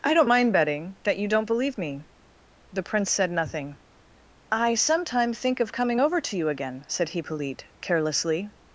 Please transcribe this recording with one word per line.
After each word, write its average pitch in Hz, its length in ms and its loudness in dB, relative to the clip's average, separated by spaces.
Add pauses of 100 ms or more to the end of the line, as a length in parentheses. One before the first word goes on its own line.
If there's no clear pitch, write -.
I 302 120 2
don't 294 140 6
mind 240 260 4
betting 160 500 0
that 208 140 0
you 208 100 -2
don't 214 180 2
believe 240 320 0
me!" 147 260 -6 (680)
The 180 120 -4
prince 202 280 -2
said 185 200 0
nothing. 156 460 -4 (720)
"I 233 240 2
sometime 247 580 0
think 254 260 -2
of 220 140 0
coming 240 280 0
over 311 220 2
to - 160 -6
you 160 140 0
again," 131 380 -6
said 170 220 -2
Hippolyte, 147 540 -6 (160)
carelessly. 165 720 0 (240)